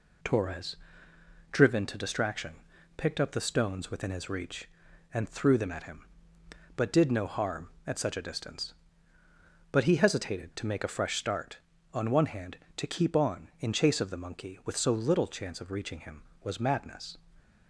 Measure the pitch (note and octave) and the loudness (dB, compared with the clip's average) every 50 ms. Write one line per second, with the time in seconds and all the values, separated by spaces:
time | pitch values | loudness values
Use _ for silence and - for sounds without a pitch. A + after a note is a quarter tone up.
0 | _ _ - _ - - - A2+ F#2+ F#2 F2 F2 F2 - - - - - - - | _ _ -20 _ -2 0 2 2 2 0 -6 -8 -8 -10 -12 -12 -18 -20 -20 -20
1 | - - - - - - - - - - - - C#3+ A#2+ A#2+ G#2+ G2 F#2+ - G2+ | -20 -20 -20 -20 -20 -20 -20 -20 -16 -6 8 8 8 8 8 2 -2 -2 -4 -6
2 | G2+ - - - A2+ G#2+ G#2 - - E2+ E2 - - - - - - _ _ - | -6 -4 -2 0 0 -2 -2 -6 -10 -10 -12 -16 -20 -20 -20 -20 -20 _ _ -4
3 | - D#3 - - C#3+ - - A2+ - - - C3 A#2 G2+ F#2+ F#2+ F#2 - G#2+ - | -4 -2 0 0 -2 0 0 -4 -4 0 2 2 2 2 -2 -6 -6 -6 -6 -4
4 | - G2 F#2 F2+ - - G2 F#2 F2+ - - - - - - _ - - - - | -4 -4 -4 -6 -6 -6 -6 -6 -6 -8 -10 -14 -14 -16 -20 _ -20 -20 -20 -20
5 | - _ - A#2+ A2 - - - - C#3+ C3 A2+ G#2+ F#2 F2 D#2+ - - D#2 - | -20 _ -2 -2 -2 -2 -6 2 6 6 6 6 4 -2 -4 -8 -10 -12 -16 -16
6 | - - - - - - - - - - - - - - - - A#2+ - - E3 | -18 -20 -20 -20 -20 -20 -20 -20 -20 -20 -20 -20 -20 -10 -2 -2 0 4 6 6
7 | E3+ C3+ A#2+ A2+ G2+ G2 - - G#2+ F#2+ - D#2+ F2 - - - - - - - | 6 6 4 2 0 0 0 -2 -2 -2 -2 -6 -10 -14 -18 -12 -8 -6 -6 -2
8 | - G#2+ - F#2+ F2+ F2 - - - - D#2+ - - - - _ - - _ _ | -2 -2 -2 -4 -8 -6 -10 -10 -10 -10 -8 -8 -10 -10 -10 _ -20 -20 _ _
9 | _ _ _ _ _ - - - - - - _ - _ - C#3 A#2 D3+ F3+ C#3+ | _ _ _ _ _ -20 -20 -20 -20 -20 -20 _ -18 _ 2 2 4 6 4 6
10 | - G3+ - B2+ - - G#2 F2+ F2 F2 _ - - G#2+ G2+ G2 - - - - | 6 4 4 2 -2 -2 -6 -6 -6 -10 _ -4 -2 -2 -2 -2 -4 -4 0 0
11 | G2+ - - - - A#2 G2+ F2 - - - - _ _ _ _ _ _ - A#2+ | 0 0 0 -2 -2 -2 -2 -2 -4 -8 -16 -20 _ _ _ _ _ _ -4 -2
12 | A2 A2+ B2 D3+ D#3+ - - G2 F2+ F2 - - - - - - - - - - | 0 2 4 4 4 2 -2 -10 -10 -12 -14 -16 -20 -14 -8 -6 -6 -6 0 0
13 | E3+ D#3+ - D3+ D3 A#2 F2 E2 E2 - _ _ - A2+ G#2+ - - D3+ C#3+ - | 0 4 4 4 4 4 0 -4 -12 -20 _ _ -4 -2 2 4 4 4 4 4
14 | G#2+ F#2+ F#2 F2 F2+ F2+ F2+ - - F#2+ F#2 - - - - - - C3+ A#2 A2 | -2 -4 -4 -8 -8 -10 -10 -10 -12 -14 -14 -8 -8 -6 -4 0 2 2 2 2
15 | A2 C3+ F3+ F#3 A#2+ - - - G2+ F2+ E2+ - F#2 F2 F#2+ G2+ G2 - F#2 D#2+ | 2 2 2 2 2 -2 -4 -8 -8 -8 -8 -10 -8 -6 -6 -6 -4 -6 -10 -10
16 | - - D#2 D2 - - - - - G#2 F#2+ - A#2 C3 D#3 D#3+ - - - - | -12 -14 -16 -16 -20 -20 -20 -10 -8 -8 -4 -2 0 0 0 0 -2 -8 -14 -14
17 | - - - - - - - - _ _ _ _ _ | -14 -14 -14 -16 -20 -20 -20 -20 _ _ _ _ _